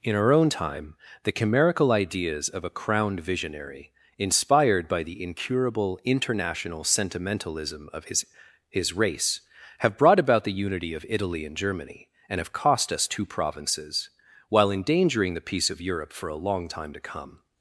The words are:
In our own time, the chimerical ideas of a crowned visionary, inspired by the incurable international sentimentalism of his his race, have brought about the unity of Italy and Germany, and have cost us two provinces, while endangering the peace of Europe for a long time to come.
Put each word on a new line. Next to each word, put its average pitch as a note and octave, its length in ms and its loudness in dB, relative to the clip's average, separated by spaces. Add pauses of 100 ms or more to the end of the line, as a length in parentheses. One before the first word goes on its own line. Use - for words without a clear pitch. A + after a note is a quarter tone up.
In A2+ 120 2
our G#2+ 180 6
own D#3+ 160 6
time, D2+ 480 -4 (280)
the - 80 0
chimerical C3+ 600 4
ideas F2 560 0
of F2 160 -6
a F2+ 60 -6
crowned G#2+ 500 0
visionary, D2+ 720 -6 (260)
inspired G2+ 720 2
by F2 140 0
the E2+ 200 -8
incurable A2+ 840 -2
international F2 800 -2
sentimentalism E2+ 1080 -4
of D#2+ 140 -12
his - 180 -2 (460)
his F2 240 -2
race, F#2 480 0 (380)
have G#2+ 180 0
brought F3+ 200 8
about C3 260 4
the G#2 100 -2
unity F#2+ 400 -4
of D#2 160 -8
Italy F2+ 360 -2
and D2+ 120 -10
Germany, F#2+ 500 -4 (220)
and G2 120 -2
have - 120 -8
cost - 400 2
us - 140 -2
two - 180 -4
provinces, D2+ 880 -4 (400)
while G2+ 200 6
endangering A2 600 2
the E2+ 160 -8
peace F#2 220 -2
of E2+ 100 -10
Europe F2 320 -6
for - 160 -8
a D#2 160 -6
long F#2 240 -2
time D2+ 240 -10
to - 80 -14
come. - 400 -14 (200)